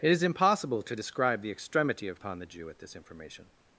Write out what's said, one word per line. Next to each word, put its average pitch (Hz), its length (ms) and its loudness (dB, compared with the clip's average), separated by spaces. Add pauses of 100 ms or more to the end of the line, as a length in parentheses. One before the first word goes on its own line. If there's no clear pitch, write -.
It 156 80 4
is 170 140 6
impossible 180 580 4
to - 140 -6
describe 113 480 0
the 107 100 -6
extremity 135 560 0
of 87 140 -8
upon 92 240 -8
the 87 80 -10
Jew 82 220 -12
at 78 100 -16
this - 160 -16
information. 82 560 -16 (280)